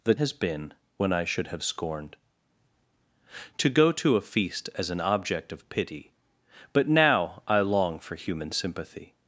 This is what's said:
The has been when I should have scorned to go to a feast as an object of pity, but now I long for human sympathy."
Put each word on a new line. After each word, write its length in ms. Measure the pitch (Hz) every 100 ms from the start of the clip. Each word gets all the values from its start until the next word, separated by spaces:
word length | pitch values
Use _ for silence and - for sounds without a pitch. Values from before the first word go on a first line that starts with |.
The 120 | 113
has 180 | 113 143
been 400 | - 92 78 73 - _ _
when 160 | 98
I 120 | 87
should 240 | 87 - 87
have 160 | 82
scorned 520 | - - 82 78 73 - _ _ _ _ _ _ _ _ _ _ _ - - -
to 120 | 143
go 240 | 127 160
to 240 | 160 156 107
a 40 |
feast 480 | - 113 90 - -
as 140 | - 87
an 120 | 87
object 520 | 87 104 101 85 -
of 160 | - _
pity, 440 | - 90 76 - _ _ _ _ - -
but 160 | 151 143
now 540 | 156 156 113 85 - -
I 140 | 104
long 380 | 98 101 90 80
for 160 | -
human 380 | 82 - 82 78
sympathy." 600 | - 92 82 78 - - _